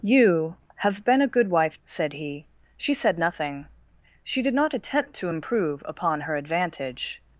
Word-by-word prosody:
"You, 195 -9 +5 0.2
have 205 0 -1
been 255 +3 +6
a 280 - +4
good 240 -3 +3
wife," 160 -3 +2
said 155 -4 -2
he. 145 0 -8 0.3
She 290 - +1
said 250 - +2
nothing. 150 -4 -2 0.6
She 260 -2 -1
did 275 -1 +1
not 295 0 +2
attempt 285 +5 -1
to 180 - -5
improve 165 -2 -2
upon 155 -1 -1
her 150 +1 -3
advantage. 145 - -3
170 Hz, 160 wpm, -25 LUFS, 155-240 Hz, 0.6 s, been